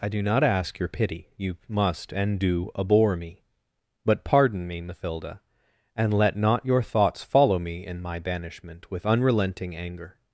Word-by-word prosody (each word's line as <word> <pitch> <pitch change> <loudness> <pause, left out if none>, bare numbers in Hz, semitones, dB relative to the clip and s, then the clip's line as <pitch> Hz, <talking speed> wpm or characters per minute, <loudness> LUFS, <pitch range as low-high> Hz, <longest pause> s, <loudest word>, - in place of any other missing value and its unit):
"I 100 - -1
do 105 -1 -3
not 105 +6 +2
ask 95 -3 +1
your - - -2
pity; - - -4
you 95 -2 -5
must 105 -5 -1
and 100 0 -1
do 90 0 -1
abhor 105 0 +4
me: 85 +3 -13 0.6
but 110 -1 +2
pardon 125 -11 +4
me, 85 -1 -7
Mathilda, 85 -2 -9 0.5
and 110 -1 0
let 105 -1 +3
not 110 +4 +2
your 130 -1 +3
thoughts 105 -3 +1
follow 135 -10 +4
me 85 +2 -8
in 90 -1 -9
my 90 -1 -7
banishment 85 -1 -9
with 90 0 -7
unrelenting 105 -7 +1
anger. 85 0 -11
95 Hz, 170 wpm, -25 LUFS, 90-105 Hz, 0.6 s, abhor